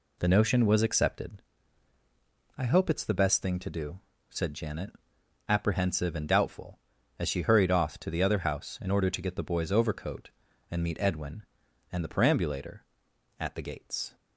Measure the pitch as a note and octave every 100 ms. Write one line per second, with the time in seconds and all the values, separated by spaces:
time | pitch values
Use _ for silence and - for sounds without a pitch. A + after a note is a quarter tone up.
0 | _ _ F2 F#2+ A2 B2+ A2 G#2+ A2 -
1 | D2+ - - G2 _ _ _ _ _ _
2 | _ _ _ _ _ - B2+ E3+ F#3 -
3 | - F#2+ F#2+ - F#2+ F2+ - D#2+ D2 F2+
4 | _ _ _ - E2+ D2 D#2 D2+ F#2+ -
5 | _ _ _ _ - G#2 G2+ G2 F#2 -
6 | F2+ D#2+ D2+ G2 E2 - - - _ _
7 | _ - F2+ F#2 E2 A2+ F2+ F2+ D#2 -
8 | - E2 F#2+ G2+ E2 D2 - - F#2+ G2+
9 | F#2 F2+ F2+ F2 E2 E2+ E2 G2+ A#2 F#2
10 | D#2 C#2 - _ _ _ _ F2 E2+ -
11 | G2 D#2 C#2+ D2+ - _ _ _ _ F2+
12 | D#2+ - B2 D3 D#2+ C#2 - - _ _
13 | _ _ _ _ D#2 - D2+ C#2+ _ -
14 | - _ _